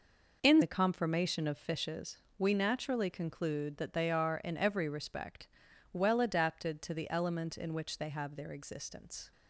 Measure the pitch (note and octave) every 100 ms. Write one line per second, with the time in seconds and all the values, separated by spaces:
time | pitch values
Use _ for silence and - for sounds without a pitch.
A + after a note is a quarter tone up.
0 | _ _ _ _ C4+ D#4 C4 - F#3 F3
1 | D#3+ E3 F3+ - D3+ D3 - D#3+ - D#3
2 | - - _ - G3 G3+ G3+ B3 - B3
3 | F#3+ - E3 - E3 D3 D3 D3 D#3 E3
4 | E3 E3 D#3+ D#3+ - D#3+ G3+ G3+ D#3 D3
5 | - C#3+ - - - - - - - F3+
6 | G3+ A#3 A#3+ F3 D#3+ - E3 D3+ - D#3+
7 | - E3+ F3 E3+ E3 - E3 D#3+ D#3 -
8 | D3+ D3 C#3+ C#3+ D#3 D3 - - - -
9 | - - - _